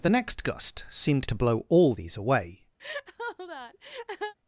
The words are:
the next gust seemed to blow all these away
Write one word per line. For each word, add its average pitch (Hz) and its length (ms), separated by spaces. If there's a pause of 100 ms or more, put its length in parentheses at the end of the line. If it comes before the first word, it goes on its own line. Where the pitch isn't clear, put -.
the 170 80
next 233 360
gust - 460
seemed 139 340
to - 120
blow 117 360
all 165 260
these 82 240
away 101 480 (1800)